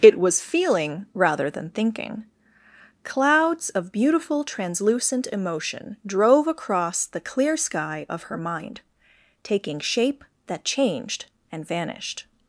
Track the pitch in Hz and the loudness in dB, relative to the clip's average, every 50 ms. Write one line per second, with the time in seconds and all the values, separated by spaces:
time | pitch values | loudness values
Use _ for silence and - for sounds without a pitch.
0 | - 214 185 175 180 185 170 - - - - 339 370 349 226 170 156 151 147 175 | 12 10 10 10 2 2 2 0 -4 -2 -2 0 2 2 2 0 0 -2 -6 -8
1 | 202 _ _ 185 185 160 151 147 135 147 - - - 165 - 220 220 226 220 - | -12 _ _ 2 2 2 2 0 -2 -4 -4 -6 -10 -8 -4 -2 -2 0 -2 -4
2 | - - - 220 220 _ _ _ _ _ _ _ _ _ - - - - _ _ | -10 -10 -10 -12 -14 _ _ _ _ _ _ _ _ _ -20 -20 -20 -20 _ _
3 | _ - - 262 269 285 302 311 320 330 330 330 - - - 190 175 185 - 208 | _ -6 -2 0 4 4 4 4 4 2 0 -2 -6 -4 -4 -4 -4 -2 0 2
4 | 240 294 320 320 - - 302 196 190 - - - 190 175 175 165 196 214 233 247 | 2 4 4 2 0 -2 -4 -4 -2 -4 -6 -6 -6 -4 -4 0 2 2 2 2
5 | - - 262 254 254 - - 202 185 175 165 156 - - - - - - 214 _ | -2 -2 -2 -2 -4 -4 -6 -4 -4 -4 -4 -4 -6 -8 -10 -10 -12 -14 -16 _
6 | _ 196 196 190 214 240 262 302 294 330 320 - - - 202 180 175 170 180 - | _ -4 2 4 6 8 6 6 6 0 -4 -4 -4 -2 -2 0 0 -2 -4 -6
7 | - - - 170 _ - - 262 269 302 320 311 - - - 165 151 156 156 156 | -6 -6 -8 -10 _ -4 -2 0 0 0 0 -2 -4 -4 -4 -4 -4 -4 -8 -10
8 | - - - 165 - - - 165 165 170 170 156 - - - - _ _ _ _ | -8 -8 -8 -10 -8 -10 -10 -8 -6 -6 -6 -6 -8 -12 -16 -18 _ _ _ _
9 | _ _ _ _ _ _ _ _ _ - 208 196 - 156 147 147 - - - 240 | _ _ _ _ _ _ _ _ _ -2 -2 -2 -2 -4 -8 -6 -6 -2 0 0
10 | 233 277 277 _ - _ _ _ _ - 180 - _ - - 269 277 220 160 120 | 0 0 -2 _ -14 _ _ _ _ -10 -10 -6 _ -6 -2 0 0 0 0 -4
11 | - - - - - _ _ _ _ _ - 160 151 - 165 170 170 - - - | -6 -8 -10 -10 -10 _ _ _ _ _ -12 -12 -8 -6 -6 -4 -4 -6 -8 -10
12 | - - - - - _ _ _ _ | -12 -12 -12 -12 -16 _ _ _ _